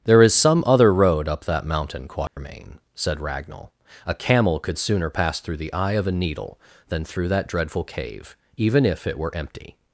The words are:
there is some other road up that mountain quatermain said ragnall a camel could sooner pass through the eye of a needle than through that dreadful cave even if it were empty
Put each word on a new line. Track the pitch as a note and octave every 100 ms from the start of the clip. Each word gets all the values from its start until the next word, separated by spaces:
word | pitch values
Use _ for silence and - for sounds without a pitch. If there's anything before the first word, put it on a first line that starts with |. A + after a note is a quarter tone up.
there | - A2+
is | A2+
some | - D#3 D#3+
other | - C3 A2+
road | F#2 F#2+ D#2 D2+
up | D2+
that | - D#2
mountain | D#2 D#2 C#2+ D2 -
quatermain | - - - C#2 A#1+ - - _
said | - - D2+
ragnall | D2 C#2 C#2+ - - _ _ - F#2
a |
camel | - - B2 G2+ D#2
could | - E2+
sooner | - G2+ E2
pass | - E2 -
through | - D#2
the | D#2
eye | F2+ G2
of | G#2+ F#2+
a | F2+
needle | F2+ D2 - - _ _ _
than | E2
through | D#2 - F2
that | G2
dreadful | - - D#2+ F2+
cave | E2 - B1+ G1+ - - _ -
even | A2 C3+ A#2+
if | D#2+ -
it | -
were | D#2+ E2
empty | C#2+ - - _ _